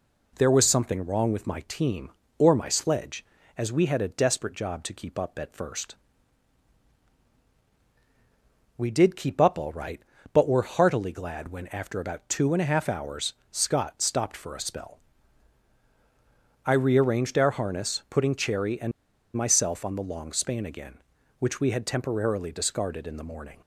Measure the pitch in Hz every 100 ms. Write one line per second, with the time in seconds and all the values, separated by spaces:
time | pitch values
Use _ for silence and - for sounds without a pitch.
0 | _ _ _ - 131 135 - 131 120 95
1 | 87 101 117 104 - 85 - - 156 90
2 | 67 _ _ _ 156 135 - - - 143
3 | - - _ _ _ - 113 127 170 135
4 | 95 - 127 - 104 - 101 82 - -
5 | 90 - 92 - 73 - 78 - - -
6 | _ _ _ _ _ _ _ _ _ _
7 | _ _ _ _ _ _ _ _ _ _
8 | _ _ _ _ _ _ _ - 120 110
9 | 185 - 143 - 170 - 76 78 71 -
10 | _ _ - 151 143 127 - - 180 123
11 | 92 87 90 78 80 90 90 98 98 101
12 | 87 85 _ - 139 170 147 151 - 90
13 | 71 71 - - _ - - 143 98 _
14 | - 135 110 - - 69 - - - -
15 | _ _ _ _ _ _ _ _ _ _
16 | _ _ _ _ _ _ - 135 131 131
17 | 131 117 127 139 139 - 104 90 104 -
18 | _ - 135 135 - 101 101 120 113 -
19 | _ _ _ 117 117 - 87 87 101 98
20 | 95 82 78 - - 120 95 73 71 67
21 | _ _ _ _ 123 - 139 123 113 127
22 | 127 110 110 101 87 80 - - 98 80
23 | 78 78 80 80 73 -